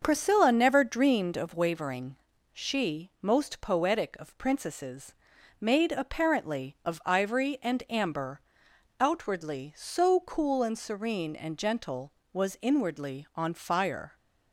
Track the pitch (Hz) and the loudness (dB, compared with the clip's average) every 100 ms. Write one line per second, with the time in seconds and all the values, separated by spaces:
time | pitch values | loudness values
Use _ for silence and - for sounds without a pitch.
0 | - 294 - 415 302 233 254 277 240 226 | 2 0 4 6 6 6 6 6 2 2
1 | 277 233 175 170 170 170 170 165 147 127 | 4 4 0 -2 -6 0 0 0 -4 -6
2 | 127 131 _ _ _ - - 277 220 156 | -8 -14 _ _ _ -12 -4 0 0 -4
3 | 180 _ 190 262 285 - - 175 180 220 | -10 _ 2 2 0 -10 -2 0 2 0
4 | 165 - - _ 262 269 160 - 135 131 | -2 -8 -18 _ -2 -2 -4 -8 -10 -12
5 | - _ _ _ - _ 214 285 330 294 | -16 _ _ _ -20 _ 2 2 2 -2
6 | - - 320 294 - 143 131 _ 165 160 | -6 0 2 2 -2 -6 -6 _ -6 -4
7 | - 185 202 247 269 285 233 247 - 226 | 0 2 2 0 0 -2 -2 -2 -2 -2
8 | 185 147 131 139 _ _ _ _ _ _ | 0 -2 -6 -8 _ _ _ _ _ _
9 | 269 330 - 185 156 139 143 - - - | 0 0 -4 -4 -4 -8 -8 -14 -8 2
10 | 359 370 359 - 294 269 233 226 - 208 | 4 4 2 -2 2 2 0 -2 -6 -6
11 | 226 208 160 151 160 156 208 233 - 127 | -2 -2 -4 -6 -8 -4 -2 -2 -4 -8
12 | 139 _ _ 180 190 - 226 294 190 143 | -8 _ _ -2 -2 -2 0 2 2 -4
13 | 143 135 143 - 165 170 - 180 196 117 | -8 -8 -10 -4 -4 -4 -2 0 0 -4
14 | - _ _ _ _ | -10 _ _ _ _